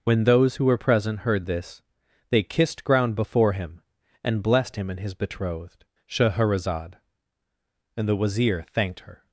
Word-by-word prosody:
When 115 -1 +3
those 125 +2 +5
who 135 - -1
were 125 -2 +5
present 110 -3 +1
heard 100 -4 -1
this, 85 0 -6 0.5
they 115 -3 +4
kissed 165 - 0
ground 125 -5 +3
before 110 0 +2
him 85 -3 -9 0.4
and 110 -4 -1
blessed 125 +1 +2
him 100 -3 -6
and 95 0 -8
his 100 -2 -7
betrothed 90 -3 -7 0.2
Shahrazad, 95 -7 0 1.0
and 110 -2 -3
the 105 - +2
Wazir 105 -4 0
thanked 95 -3 -3
her. - - -22
105 Hz, 155 wpm, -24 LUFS, 95-115 Hz, 1.0 s, those